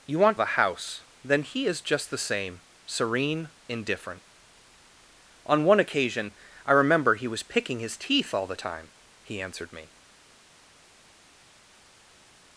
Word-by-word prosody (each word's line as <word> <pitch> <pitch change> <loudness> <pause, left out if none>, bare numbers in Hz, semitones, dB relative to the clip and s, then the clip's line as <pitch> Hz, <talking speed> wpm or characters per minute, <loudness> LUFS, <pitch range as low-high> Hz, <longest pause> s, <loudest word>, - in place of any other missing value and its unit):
You 150 +3 -3
want 215 +3 +5
of - - -13
a - - +1
house; - - 0 0.2
then 140 +3 +2
he 260 - -4
is 165 - 0
just 150 - -1
the 140 - -5
same, 95 -5 -3 0.2
serene, 145 +7 -1 0.2
indifferent 115 -3 -6 1.2
on 150 +1 +3
one 205 +1 +8
occasion 120 - 0 0.3
I 140 - +2
remember 140 +2 +6
he 125 - -6
was 115 -1 -5
picking 135 - -2
his 110 -1 -7
teeth 275 -1 +1
all 95 - -1
the - - -7
time - - -9 0.3
he 100 -3 -8
answered 95 -2 -9
me. 80 -1 -17
140 Hz, 140 wpm, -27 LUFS, 110-160 Hz, 1.2 s, one